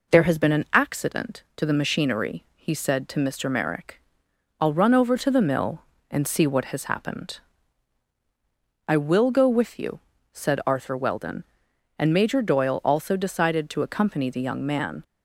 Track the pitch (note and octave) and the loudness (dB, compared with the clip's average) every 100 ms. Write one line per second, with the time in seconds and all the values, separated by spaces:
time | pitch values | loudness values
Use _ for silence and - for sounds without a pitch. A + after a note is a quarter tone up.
0 | _ E3 E3 D#3+ D3+ D3+ - A3+ C#4+ - | _ 4 4 2 2 2 2 0 0 -4
1 | - - - - _ - D3+ D3 C#3+ - | -6 -6 -10 -14 _ -6 0 0 0 0
2 | C#3+ G#2+ F2 E3+ _ _ - D#3 - C3+ | 0 -2 -4 -6 _ _ -6 -4 -2 -2
3 | C#3 D#3 C3+ - C#3 B2+ D#2 E2+ - - | -2 -4 -4 -4 -4 -2 -2 -6 -14 -20
4 | _ _ _ _ _ _ D#3 D3+ G#3+ B3+ | _ _ _ _ _ _ 0 2 4 4
5 | A#3+ B3 C#4 C4 E3 C3 F#2+ D#3+ _ _ | 2 0 2 2 2 0 -2 -6 _ _
6 | _ C#3+ C#3+ - C#3+ C3+ - C3+ - - | _ -4 -2 2 2 2 -2 -8 -4 -6
7 | - - - - _ _ _ _ _ _ | -6 -10 -12 -16 _ _ _ _ _ _
8 | _ _ _ _ _ _ _ _ - D#3 | _ _ _ _ _ _ _ _ 0 0
9 | D3 F#3 B3+ B3+ C4 A#3 A#3 - - - | 4 4 4 4 4 4 0 -4 -10 -10
10 | _ _ _ - - C#3 - C3+ - C3 | _ _ _ -6 -2 0 0 -2 -2 -2
11 | B2+ G2 E2 F2+ - _ _ _ _ - | -2 -2 -6 -10 -14 _ _ _ _ 0
12 | D#3 E3+ A3 C4+ G3+ C3+ C3 C3 - D3+ | 2 4 2 0 2 2 2 0 0 0
13 | - G3 F#3+ - E3 D#3+ D3+ - C3+ - | 0 -2 -2 0 0 0 -4 -4 -4 0
14 | G#3 D3 B2+ B2+ C3 A#2+ C#3 C#3+ F2 D2 | 0 0 -4 -4 -6 -4 -4 -4 -4 -8
15 | - _ | -16 _